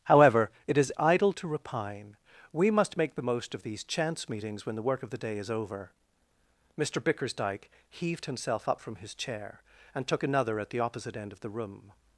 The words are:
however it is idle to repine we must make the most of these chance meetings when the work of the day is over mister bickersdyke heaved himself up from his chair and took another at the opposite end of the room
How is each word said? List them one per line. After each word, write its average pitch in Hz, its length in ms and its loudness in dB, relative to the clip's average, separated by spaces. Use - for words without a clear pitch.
however 135 460 8
it 135 100 2
is 139 200 4
idle 180 360 4
to - 140 -10
repine 104 680 -6
we 185 180 4
must 214 260 2
make 160 180 0
the 151 60 -4
most 120 320 -2
of - 100 -10
these 107 200 -6
chance 160 440 -2
meetings 107 380 -6
when 113 100 -4
the 113 60 -4
work 127 220 -2
of 117 80 -12
the 127 60 -8
day 110 200 -6
is 104 140 -6
over 98 400 -6
mister 143 240 -2
bickersdyke 113 720 -2
heaved - 380 -6
himself 120 420 -4
up 135 140 0
from 113 180 -12
his - 160 -16
chair 104 480 -10
and 131 140 -4
took 151 160 0
another 127 380 2
at 101 80 -6
the 120 100 -4
opposite 117 380 -4
end 104 160 -10
of 98 80 -16
the 120 80 -8
room 101 420 -10